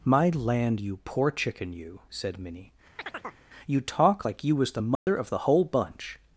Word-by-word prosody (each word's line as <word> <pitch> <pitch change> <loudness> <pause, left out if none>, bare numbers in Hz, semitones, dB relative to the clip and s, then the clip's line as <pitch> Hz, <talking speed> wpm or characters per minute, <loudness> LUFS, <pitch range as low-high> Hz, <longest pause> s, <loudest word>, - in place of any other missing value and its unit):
"My 135 +7 +5
land, 120 -6 0
you 100 -1 -6
poor 130 +8 0
chicken, 115 -10 -4
you!" 85 +2 -14
said 95 -1 -7
Minnie. 90 0 -14 0.9
"You 140 -1 +1
talk 200 +9 +3
like - - -5
you 150 0 +2
was 130 -1 +1
the 110 - -3
mother 135 - 0
of - - -4
the - - -4
whole 160 +6 +6
bunch!" - - -3
120 Hz, 180 wpm, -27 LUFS, 95-140 Hz, 0.9 s, whole